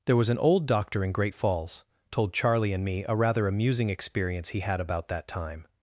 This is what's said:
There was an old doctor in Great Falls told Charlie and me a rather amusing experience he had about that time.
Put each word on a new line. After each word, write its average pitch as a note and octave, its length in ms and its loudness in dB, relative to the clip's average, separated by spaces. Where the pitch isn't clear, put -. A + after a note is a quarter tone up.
There B2+ 100 4
was A#2 160 4
an A#2+ 80 0
old E3+ 260 4
doctor G#2+ 380 0
in F#2+ 80 0
Great G2+ 240 0
Falls E2+ 500 -2
told G#2 220 0
Charlie A2+ 400 2
and F#2 100 -2
me F#2+ 240 -2
a A2+ 80 0
rather A2+ 320 2
amusing A2+ 440 0
experience F2+ 580 -2
he G2+ 120 -2
had F#2 200 -2
about E2+ 280 -4
that E2+ 180 -6
time. D#2+ 400 -8